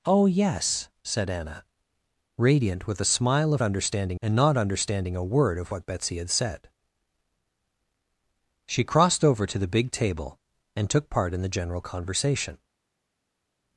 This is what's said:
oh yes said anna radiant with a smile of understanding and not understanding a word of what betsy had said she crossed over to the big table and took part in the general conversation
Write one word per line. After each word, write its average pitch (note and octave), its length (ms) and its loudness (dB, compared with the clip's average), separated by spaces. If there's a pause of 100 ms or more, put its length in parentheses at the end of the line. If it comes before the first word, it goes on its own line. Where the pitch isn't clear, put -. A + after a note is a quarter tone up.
oh G3 200 6
yes F3+ 640 0 (140)
said G2 260 -2
anna E2 340 -6 (760)
radiant A#2 500 2
with G#2 140 -4
a G2 40 0
smile C#3+ 480 2
of C3 100 2
understanding G2 600 0
and A2 140 2
not C#3 220 4
understanding G2 580 -2
a F2+ 80 -4
word G2+ 340 0
of F2 160 -8
what F#2+ 160 -8
betsy F2 320 -6
had F2 120 -8
said - 380 -4 (2000)
she - 180 -2
crossed E3+ 400 2
over A2 220 4
to - 120 -6
the G2 80 0
big A2 240 -2
table E2 480 -4 (380)
and G#2+ 120 -2
took D3 200 0
part F2+ 260 -2
in F#2 80 -2
the F#2+ 60 -2
general F2 320 -4
conversation F#2 800 -4 (1160)